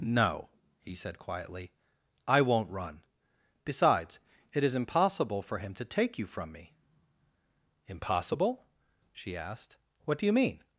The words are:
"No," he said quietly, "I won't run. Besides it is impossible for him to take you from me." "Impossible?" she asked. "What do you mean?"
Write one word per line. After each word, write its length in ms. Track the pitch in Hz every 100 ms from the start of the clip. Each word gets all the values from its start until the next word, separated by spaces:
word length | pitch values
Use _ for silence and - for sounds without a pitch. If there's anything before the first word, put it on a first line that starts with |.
"No," 460 | 113 120 101 76 - _ _ _
he 160 | -
said 240 | 90 - 85
quietly, 520 | - 90 87 90 90 _ _ _ _ _ -
"I 140 | 139
won't 300 | 131 113 98
run. 340 | 95 87 78 _ _ _ _ _ _
Besides 560 | - 139 165 98 82 - _ _ _
it 120 | 147
is 120 | 139
impossible 680 | 127 120 160 190 - 110 101
for 160 | - 101
him 160 | 98
to 100 | 98
take 320 | 123 - 240 -
you 80 |
from 260 | 101 - 80
me." 220 | 82 87 _ _ _ _ _ _ _ _ _ _ _
"Impossible?" 800 | - 87 - 90 - 139 202 254 _ _ _ _ _
she 240 | - - 87
asked. 400 | 80 127 - - _ _ -
"What 120 | -
do 80 | 202
you 60 |
mean?" 320 | 226 262 82 _